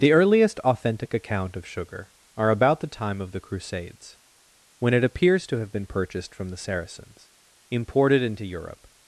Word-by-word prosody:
The 145 +2 +8
earliest 210 +6 +6
authentic 115 -3 0
account 100 -5 -3
of 95 - -9
sugar, - - -11 0.3
are 110 0 +3
about 130 +8 +4
the 165 - -6
time 105 -9 -6
of 95 -1 -9
the 95 - -7
Crusades, 95 -2 -10 0.6
when 120 0 +2
it 125 0 +5
appears 180 +8 +4
to 135 - -2
have 110 -3 -7
been 100 -2 -5
purchased 90 -1 -5
from 95 - -9
the 90 - -10
Saracens, 90 -2 -9 0.4
imported 135 +3 +3
into 110 -3 -4
Europe. 90 -3 -12
110 Hz, 170 wpm, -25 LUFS, 95-135 Hz, 0.6 s, The